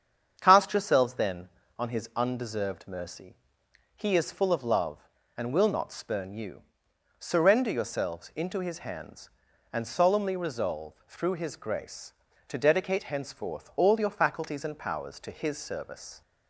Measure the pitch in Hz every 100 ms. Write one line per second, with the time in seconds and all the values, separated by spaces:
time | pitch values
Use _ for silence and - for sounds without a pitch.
0 | _ _ _ _ - 196 196 208 - 139
1 | 120 - 104 90 90 _ _ - 117 120
2 | 101 - 123 123 120 107 98 90 - 90
3 | 87 - 92 - _ _ _ _ _ _
4 | 208 180 151 - 190 165 120 107 82 76
5 | _ _ _ - 120 147 214 113 - -
6 | - 104 95 104 104 65 _ _ _ _
7 | _ _ - 170 170 233 240 131 104 -
8 | 92 85 - - 180 190 180 165 120 156
9 | - - - _ _ _ _ 117 113 -
10 | 180 208 196 185 170 117 95 78 78 _
11 | _ - 170 170 165 - 110 92 - -
12 | - _ _ _ _ 135 143 165 185 190
13 | - 143 135 - 98 73 - - 185 220
14 | 208 - 151 151 156 147 151 147 - 78
15 | 69 - - - 156 143 - 85 - -
16 | - - _ _